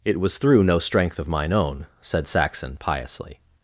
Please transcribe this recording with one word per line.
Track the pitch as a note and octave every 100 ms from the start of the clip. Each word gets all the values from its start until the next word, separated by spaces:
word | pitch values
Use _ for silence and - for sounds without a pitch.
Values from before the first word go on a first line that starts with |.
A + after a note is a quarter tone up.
'It | A2+ F2+
was | F#2 -
through | C#3 B2
no | F#2 E2+
strength | - G2+ F2+ -
of | D#2
mine | D#2 D2+
own,' | G#2 D#2 C#2 - _
said | - E2 D2
Saxon | F2+ C#2+ - C2+ C#2
piously. | - C#2+ A#1+ - - - _ _